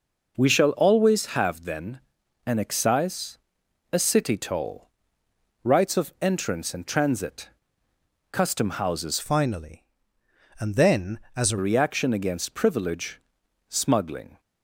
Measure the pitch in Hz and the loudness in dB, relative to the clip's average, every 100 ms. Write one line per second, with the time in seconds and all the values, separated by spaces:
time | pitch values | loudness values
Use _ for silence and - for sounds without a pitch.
0 | _ _ _ - 135 - 147 - 175 220 | _ _ _ 2 2 6 4 6 4 6
1 | 220 214 - 131 95 82 85 78 92 131 | 4 2 0 0 0 -2 -8 -8 -8 -12
2 | _ _ _ _ - 113 98 - 110 127 | _ _ _ _ -4 -2 -2 0 2 2
3 | 180 - - - _ _ _ _ _ 175 | 0 -6 -12 -14 _ _ _ _ _ -2
4 | - 220 - 104 - 87 58 50 _ _ | 2 0 0 -6 -4 -4 -6 -10 _ _
5 | _ _ _ _ _ _ 117 147 196 - | _ _ _ _ _ _ 2 2 4 -2
6 | - _ 185 185 - 85 85 87 - 151 | -4 _ -2 -2 -4 -6 -6 -10 -2 0
7 | 147 113 90 - - _ _ _ _ _ | 0 0 -4 -10 -20 _ _ _ _ _
8 | _ _ _ - 180 - 107 - 95 82 | _ _ _ -2 -2 0 -2 -2 -4 -4
9 | 80 - - 147 139 95 78 80 _ _ | -4 -6 -2 0 0 -4 -12 -20 _ _
10 | _ _ _ _ _ - 107 104 180 135 | _ _ _ _ _ -8 -4 4 4 4
11 | 90 113 - - 117 104 98 117 151 - | -2 -10 -10 -2 -2 0 2 2 2 0
12 | 139 107 95 87 - - 226 147 87 85 | 0 0 -2 -4 -8 0 0 2 -4 -6
13 | - - _ _ _ _ _ - - 117 | -8 -14 _ _ _ _ _ -4 2 2
14 | 80 67 50 - _ _ | 0 -10 -14 -20 _ _